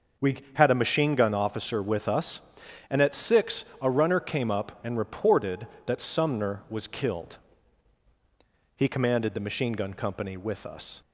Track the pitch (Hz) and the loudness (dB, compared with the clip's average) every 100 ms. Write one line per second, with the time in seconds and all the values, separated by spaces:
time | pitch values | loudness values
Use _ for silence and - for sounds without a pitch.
0 | _ _ 139 131 - - 147 123 117 - | _ _ -2 -2 -8 4 6 6 2 2
1 | 147 135 110 104 104 110 - 110 98 107 | 2 4 4 4 0 -2 -4 -2 0 0
2 | - 120 - - - - - - - 139 | 0 -2 -2 -12 -16 -20 -20 -20 -4 2
3 | 143 - - 226 - - - - 131 131 | 2 0 4 4 4 -8 -10 -4 0 2
4 | 160 180 - 151 117 101 - - 117 117 | 2 2 0 -2 0 -2 -4 -10 -6 -4
5 | 104 - - 175 98 90 117 - - 123 | -4 0 4 4 2 -6 -10 -10 -4 -4
6 | - - 160 117 101 101 - 110 - - | -2 0 0 0 -2 -4 -6 -8 -8 -4
7 | 131 87 - - _ _ _ _ _ _ | -4 -4 -8 -20 _ _ _ _ _ _
8 | _ _ _ _ _ _ _ _ 139 135 | _ _ _ _ _ _ _ _ 0 2
9 | 123 120 110 101 104 - 123 104 95 92 | 2 2 0 -4 -6 -2 -2 -2 -4 -4
10 | 104 92 98 92 104 104 - 78 - - | -6 -4 -8 -6 -6 -6 -10 -12 -14 -16
11 | _ | _